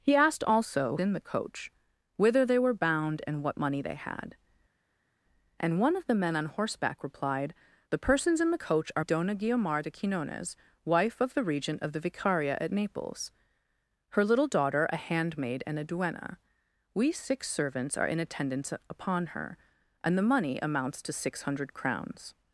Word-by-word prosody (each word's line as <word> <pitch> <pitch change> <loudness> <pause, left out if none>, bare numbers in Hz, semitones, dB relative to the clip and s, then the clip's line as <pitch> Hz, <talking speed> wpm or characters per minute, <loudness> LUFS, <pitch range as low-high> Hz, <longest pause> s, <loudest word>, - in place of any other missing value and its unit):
He 285 0 +6
asked 305 +2 +6
also 220 -11 +2
in 195 +3 +2
the - - -2
coach, - - -6 0.4
whither 240 +6 +6
they 250 0 +4
were 250 0 +4
bound 155 -4 +1
and 150 -1 -3
what 145 - -2
money 140 -1 -1
they - - -5
had, - - -9 1.2
and 165 +2 +1
one 285 +9 +5
of 375 -3 -6
the 245 - +3
men 175 -6 +2
on 155 0 0
horseback 210 +7 -2
replied, 140 +1 -3 0.4
"The - - +1
persons 295 +6 +4
in 335 0 +4
the 340 - -2
coach 160 -1 +1
are - - +2
Dona 165 +5 +1
Guiomar 210 -8 +1
de 160 - -7
Quinones, 185 -2 -4 0.3
wife 175 +9 +3
of 255 +2 0
the 285 - +2
regent 150 - -2
of 150 +2 -3
the 155 - -3
Vicaria 175 -4 0
at 160 - -2
Naples, 205 0 -4 0.8
her 205 -1 +5
little 250 +7 +5
daughter, 145 - +3
a 165 - -1
handmaid 160 -7 -2
and 155 0 -3
a 150 - -4
duenna; 175 +1 -4 0.6
we 260 +10 +4
six 265 -5 -3
servants 140 -3 -1
are - - +1
in 165 - -1
attendance 140 -4 -3 0.2
upon 175 -3 -2
her, - - -8 0.5
and 170 +3 +3
the 215 +7 +4
money 145 - +2
amounts 140 -2 -1
to 155 - -5
six 135 - -4
hundred 140 -1 -4
crowns." - - -4
165 Hz, 175 wpm, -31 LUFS, 150-220 Hz, 1.2 s, He